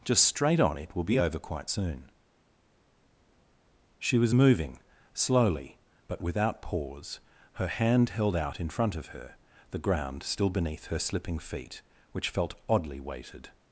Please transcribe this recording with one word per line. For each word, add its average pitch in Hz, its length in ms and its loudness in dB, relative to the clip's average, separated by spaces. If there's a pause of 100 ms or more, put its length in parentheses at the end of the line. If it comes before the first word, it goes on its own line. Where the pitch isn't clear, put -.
Just - 220 4
straight 156 340 2
on 80 180 4
it 78 180 -12
will 87 80 0
be 90 160 2
over 85 200 2
quite - 320 -8
soon" 78 420 -4 (1900)
She - 200 2
was 117 160 4
moving, 113 480 6 (340)
slowly, 98 680 2 (260)
but - 140 -6
without 104 400 0
pause, 71 580 -8 (340)
her 92 140 -4
hand 117 420 2
held 107 260 0
out 76 240 -2
in 82 100 -4
front 85 260 -2
of 78 120 -8
her, 62 300 -16 (340)
the 95 80 -6
ground 73 440 -2
still - 260 0
beneath 85 380 -2
her 78 120 -4
slipping 85 400 -4
feet, - 440 -12 (280)
which - 180 -6
felt 87 380 -4
oddly 78 320 0
weighted. 65 520 -12 (220)